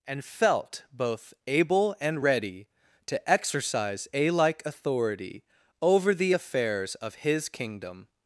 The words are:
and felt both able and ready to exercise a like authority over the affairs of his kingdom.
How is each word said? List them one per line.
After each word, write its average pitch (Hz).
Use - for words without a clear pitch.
and 139
felt -
both 120
able 180
and 147
ready 104
to -
exercise 113
a 147
like 165
authority 117
over 190
the 185
affairs 110
of 110
his 151
kingdom. 101